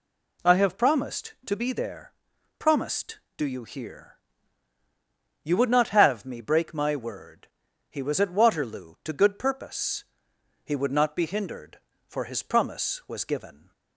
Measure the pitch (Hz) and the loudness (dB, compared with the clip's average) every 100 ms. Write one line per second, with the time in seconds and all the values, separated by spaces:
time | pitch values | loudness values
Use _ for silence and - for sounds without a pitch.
0 | _ _ _ _ 175 180 196 - 247 302 | _ _ _ _ 4 6 4 4 2 2
1 | 117 - - - - 190 247 202 110 85 | -2 -8 -12 -18 -6 -4 -2 -2 -4 -6
2 | - _ _ _ _ _ 302 294 127 - | -16 _ _ _ _ _ 2 2 0 -8
3 | - - _ - 147 127 113 139 110 76 | -10 -16 _ -6 -4 -4 -8 -10 -10 -12
4 | - _ _ _ _ _ _ _ _ _ | -20 _ _ _ _ _ _ _ _ _
5 | _ _ _ _ 151 185 240 247 226 208 | _ _ _ _ -2 2 4 2 4 6
6 | 165 117 131 120 110 160 165 - 147 147 | 6 4 -8 -10 0 0 0 -2 -2 -2
7 | 113 98 82 82 _ _ _ _ _ 147 | -6 -10 -16 -20 _ _ _ _ _ -6
8 | 131 151 190 180 226 170 120 104 82 - | -2 0 0 4 4 4 -6 -6 -12 -12
9 | - 143 202 196 262 262 92 - - - | -10 4 4 4 -4 -4 -10 -8 -8 -8
10 | _ _ _ _ _ _ - 143 135 143 | _ _ _ _ _ _ -6 -2 0 2
11 | 151 - 160 208 185 95 78 - _ _ | 0 0 -2 -2 -4 -8 -12 -20 _ _
12 | _ 139 113 123 - 233 135 87 - - | _ -6 -4 -6 0 0 0 -4 -6 -8
13 | - 110 - 143 85 71 87 _ _ | -10 -10 -4 -4 -6 -20 _ _ _